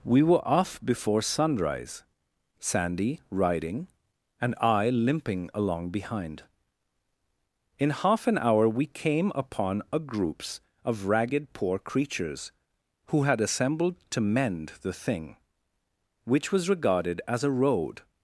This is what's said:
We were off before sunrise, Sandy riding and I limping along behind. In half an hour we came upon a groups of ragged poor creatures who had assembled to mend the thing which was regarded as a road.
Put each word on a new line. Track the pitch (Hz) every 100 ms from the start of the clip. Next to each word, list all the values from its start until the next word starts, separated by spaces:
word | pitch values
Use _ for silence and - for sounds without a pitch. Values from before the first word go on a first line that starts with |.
We | - 127
were | 156 170 -
off | 151 185 -
before | 127 120 - 107
sunrise, | - - 156 123 78 65 60 - _ _ _ _ _ _
Sandy | - 101 87 87 110 156 _
riding | 95 90 85 80 113 180 _ _ _ _ _
and | 123 -
I | 117 104 110
limping | 123 120 156 - 92 87
along | 104 101 85 87
behind. | 101 - 110 82 76 - _ _ _ _ _ _ _ _ _ _ _ _ _
In | 143
half | 143 185 220 -
an | 208
hour | 117 107 113
we | 113 -
came | - 160 151 190 139
upon | 127 - 95 101 -
a | 156
groups | 147 107 85 76 - - _ _ -
of | 110 98
ragged | 110 120 143 147
poor | - 95 95
creatures | - 131 143 - 82 69 - _ _ _ _ _ -
who | 151
had | 143 117
assembled | 104 - 131 156 175 180 _
to | -
mend | 104 120 127 85 78 -
the | 95
thing | - - 95 78 - _ _ _ _ _ _ _ _
which | - 143 -
was | 196 175
regarded | 185 143 90 87 85 -
as | 117
a | 143
road. | 131 135 107 69 - _ _